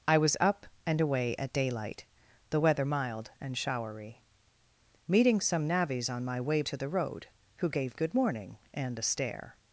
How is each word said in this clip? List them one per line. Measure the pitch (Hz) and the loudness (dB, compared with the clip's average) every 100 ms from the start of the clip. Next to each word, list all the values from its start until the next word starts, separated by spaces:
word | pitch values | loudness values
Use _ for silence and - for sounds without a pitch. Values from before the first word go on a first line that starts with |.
| - | 4
I | 160 | 4
was | 156 - | 4 4
up | 190 - - - | 2 2 -10 -8
and | - 156 | -2 0
away | 156 135 123 - | 2 2 0 -2
at | 135 | -4
daylight | 143 131 120 107 - - _ _ _ _ | 0 0 -2 -6 -10 -18 _ _ _ _
(the | 156 | 2
weather | 160 147 | 4 4
mild | 139 147 127 113 113 - | 0 -2 -2 -6 -10 -12
and | 135 | -8
showery), | 127 - 123 113 107 107 - _ _ _ _ _ _ _ _ - | -4 -4 -4 -6 -8 -14 -18 _ _ _ _ _ _ _ _ 2
meeting | 196 247 220 | 6 6 4
some | - 165 151 | 0 0 0
navvies | 180 165 127 120 | 0 0 -2 -4
on | 123 | -4
my | 127 127 | -4 -4
way | 127 156 | 0 0
to | 147 135 | -2 -4
the | 139 | -4
road, | 180 151 - - _ _ - | -2 -4 -6 -14 _ _ -4
who | 170 | -2
gave | 147 131 | -2 -4
good | - 160 | -2 0
morning | 254 247 117 98 110 _ | 2 0 -2 -8 -16 _
and | - 127 120 | -6 -4 -2
a | |
stare. | - - 127 - - - _ | -4 -2 -4 -4 -12 -18 _